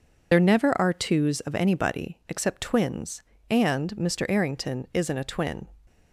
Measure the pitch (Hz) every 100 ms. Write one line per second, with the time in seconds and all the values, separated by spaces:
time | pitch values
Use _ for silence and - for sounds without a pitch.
0 | _ _ _ 175 180 226 285 - 185 170
1 | - 160 147 143 - - 190 185 69 -
2 | - - - - - - - 240 160 -
3 | - - _ _ _ 233 185 135 165 208
4 | 170 - - 208 160 139 143 127 - 175
5 | 165 135 135 - 160 - - - _ _
6 | _